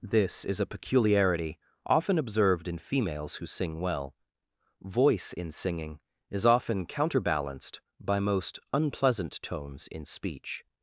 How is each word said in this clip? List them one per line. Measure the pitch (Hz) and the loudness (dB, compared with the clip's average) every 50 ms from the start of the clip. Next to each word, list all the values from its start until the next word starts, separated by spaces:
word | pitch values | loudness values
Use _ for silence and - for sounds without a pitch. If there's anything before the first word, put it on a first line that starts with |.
| - | -4
This | 101 117 110 101 87 - - - | 2 2 2 2 2 -2 -4 -2
is | - 98 95 | -2 0 0
a | 98 | -2
peculiarity | - - - - - 131 127 110 107 104 101 98 92 87 82 82 80 76 _ _ _ _ _ _ | -2 -4 -12 -6 2 2 4 6 6 6 6 6 4 4 2 -2 -4 -6 _ _ _ _ _ _
often | - 127 156 - - 190 | 2 2 2 2 2 0
observed | 170 135 113 101 110 104 95 92 85 87 | 0 0 0 2 4 6 6 4 2 0
in | 90 85 85 | -6 -6 -6
females | - - 139 139 113 87 76 73 76 73 - | -6 -2 -2 0 0 0 -2 -4 -4 -6 -6
who | - 87 | -6 -6
sing | 80 - - 98 82 78 80 | -8 -4 -4 -4 -4 -2 -2
well, | 87 92 82 71 69 67 _ _ _ _ _ _ _ _ _ _ _ _ _ _ | -2 -2 -2 -2 -4 -8 _ _ _ _ _ _ _ _ _ _ _ _ _ _
voice | - 95 92 117 131 147 120 92 - - | -14 -2 2 4 6 6 4 4 0 -4
in | - - 87 82 | -4 -4 -6 -4
singing | 82 - - 92 87 82 78 78 78 - _ _ _ _ _ _ | -4 -2 -2 -2 -2 -2 -4 -6 -10 -12 _ _ _ _ _ _
is | - 101 95 | -4 2 4
often | 117 120 123 - - 110 95 87 | 4 4 4 2 -2 -2 -2 -2
counterbalanced | - - 147 147 165 - 127 87 92 78 76 71 71 69 65 - - - - _ _ _ _ | -4 -2 -2 -2 0 0 0 2 2 0 0 -2 -4 -8 -8 -10 -12 -12 -14 _ _ _ _
by | 98 98 101 101 | -2 -2 0 0
most | 98 101 101 95 - - - - _ _ - | 2 0 0 0 -2 -4 -10 -12 _ _ -2
unpleasant | 143 156 147 - - - 131 117 113 87 78 - - - | 0 0 0 0 2 2 2 4 2 -2 -4 -4 -8 -6
tones | - 87 78 71 71 69 69 - - | -6 -6 -6 -6 -8 -8 -10 -10 -8
in | - 80 76 | -8 -8 -6
speech. | - - - - 92 76 - - - - - _ _ _ _ | -6 -6 -4 -4 -6 -6 -6 -10 -12 -12 -12 _ _ _ _